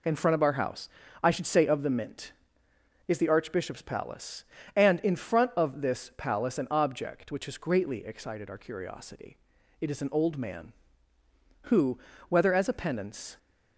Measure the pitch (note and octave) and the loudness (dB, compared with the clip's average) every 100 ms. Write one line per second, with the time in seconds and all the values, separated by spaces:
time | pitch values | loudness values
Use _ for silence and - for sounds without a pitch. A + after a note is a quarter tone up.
0 | E3+ D3+ F3 D#3+ D3 C#3 G2+ - - - | -2 2 2 4 4 2 -2 -4 -16 -20
1 | - - E3+ E3+ - F#3 D3+ D3 C#3 B2 | -20 0 2 2 2 4 6 4 2 -2
2 | G#2 - - _ _ _ _ _ _ _ | -4 -12 -20 _ _ _ _ _ _ _
3 | - E3 E3 D#3 D#3 F3+ D3+ C3+ - A#2 | -4 0 4 4 2 -4 -2 -10 -6 -6
4 | - - - - - - - - G3+ F3 | -6 -12 -12 -14 -18 -20 -2 4 4 4
5 | G3+ E3+ - A#3 B3 F3+ D#3 C#3 C#3 B2 | 0 -2 2 2 2 2 -2 0 -2 -2
6 | - - C#3+ G#2 B2 C3+ C3 D3+ D3 B2+ | -6 -8 -2 -2 -2 -4 -2 0 0 -2
7 | - - - C#3+ - - D#3+ F#3 F3 A#2 | -10 -10 -10 -8 -8 -8 0 0 0 -6
8 | - - B2+ G#2+ G2 G2+ - G#2 F#2 - | -8 -10 -10 -10 -10 -12 -10 -8 -8 -10
9 | - - - - _ _ _ _ D#3 C#3+ | -16 -16 -18 -20 _ _ _ _ -6 -4
10 | C#3 D3+ E3 D3 A2+ F2 E2 - _ _ | -2 0 0 0 -6 -8 -14 -20 _ _
11 | _ _ _ _ _ _ - A3+ C3 B2 | _ _ _ _ _ _ 2 4 4 -2
12 | - - - F3 F#3 F#3 G3 - E3+ A#2 | -12 -20 0 4 4 4 2 -2 -4 -4
13 | G2+ - - - _ _ _ | -8 -12 -16 -18 _ _ _